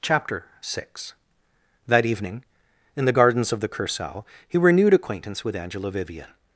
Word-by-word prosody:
CHAPTER - - -1 0.2
six - - -9 0.7
That 120 -1 +4
evening, 110 +1 -5 0.5
in 140 -2 -2
the 130 - +4
gardens 120 -1 +4
of 115 - -2
the 110 - -3
Kursaal, - - -6 0.2
he 175 - 0
renewed 180 +3 +6
acquaintance 105 - 0
with 110 -3 -5
Angela 95 +2 -7
Vivian. 85 -7 -9
115 Hz, 145 wpm, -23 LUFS, 100-125 Hz, 0.7 s, renewed